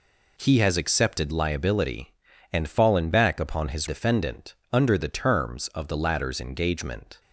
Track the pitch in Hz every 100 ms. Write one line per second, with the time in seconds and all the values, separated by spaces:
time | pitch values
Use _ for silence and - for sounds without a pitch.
0 | _ _ _ _ - 131 101 87 78 -
1 | 113 - 73 80 78 73 87 104 69 57
2 | - _ _ _ _ 85 78 - 113 95
3 | 82 110 110 - 78 80 76 78 76 76
4 | 117 117 80 - - - _ 123 135 95
5 | 73 - 131 101 60 62 - - 78 76
6 | 82 76 67 64 62 67 85 85 67 57
7 | - - _